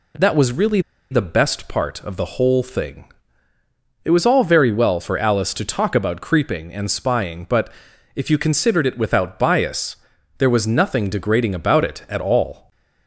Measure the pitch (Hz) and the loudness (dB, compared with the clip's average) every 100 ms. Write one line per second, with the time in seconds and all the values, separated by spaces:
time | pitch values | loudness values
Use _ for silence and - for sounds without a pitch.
0 | _ - 196 151 127 123 214 208 - _ | _ 0 2 4 2 2 0 0 -2 _
1 | _ 127 90 110 143 - - - 76 - | _ -2 2 0 0 -2 -6 -4 -4 -6
2 | - 92 92 - 127 131 123 - 73 67 | -10 -6 -6 0 2 2 0 -6 -6 -10
3 | - _ _ _ _ _ _ _ _ _ | -20 _ _ _ _ _ _ _ _ _
4 | 151 170 240 269 175 165 131 104 113 87 | 0 2 4 2 4 4 4 4 2 0
5 | - 92 107 101 92 - 110 - 202 117 | -2 -2 0 0 -2 -6 -6 -2 0 0
6 | 95 85 - 160 123 85 82 98 101 - | -2 -6 0 0 0 -6 -8 -8 -6 -4
7 | 131 120 92 82 87 120 - - - _ | -2 -2 -4 -8 -2 -2 -2 -12 -20 _
8 | _ - - 151 156 147 240 180 135 120 | _ -10 -2 0 0 0 0 2 -2 -2
9 | 110 107 92 - 131 170 78 - - - | 0 0 0 -2 0 2 -2 -6 -10 -14
10 | _ _ _ _ 131 120 104 117 196 127 | _ _ _ _ 2 2 2 0 0 0
11 | 101 95 104 113 117 90 95 147 92 - | -2 -2 0 0 0 -2 0 0 0 -8
12 | - 101 98 117 76 - _ _ _ _ | -10 -6 0 0 0 -8 _ _ _ _